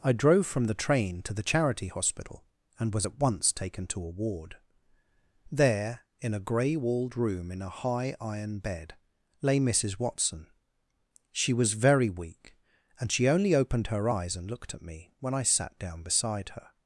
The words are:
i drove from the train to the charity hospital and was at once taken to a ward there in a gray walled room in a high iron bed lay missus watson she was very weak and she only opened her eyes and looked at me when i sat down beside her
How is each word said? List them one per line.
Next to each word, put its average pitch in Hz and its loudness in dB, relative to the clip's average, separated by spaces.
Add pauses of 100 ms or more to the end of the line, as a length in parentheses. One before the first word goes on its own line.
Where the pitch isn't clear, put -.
i 135 4
drove 156 6
from 131 0
the 110 -2
train 98 2
to - -6
the 101 -4
charity 147 0
hospital - -4 (360)
and 113 0
was 104 0
at 104 -6
once 127 2
taken 92 -8
to 92 -6
a 82 -8
ward 87 -6 (960)
there 120 2 (160)
in 110 -2
a 104 -2
gray 120 0
walled 123 -2
room 92 -2
in 92 -8
a 92 -10
high 127 -2
iron 107 -6
bed 85 -8 (460)
lay 139 4
missus 113 0
watson - -4 (840)
she - -2
was 117 2
very 127 6
weak 87 -10 (420)
and - -4
she 123 4
only 180 4
opened 127 4
her 107 0
eyes 92 -2
and 90 -8
looked - -10
at - -14
me 80 -14
when 131 -2
i 135 -2
sat - 0
down 85 -8
beside 101 -2
her - -16 (180)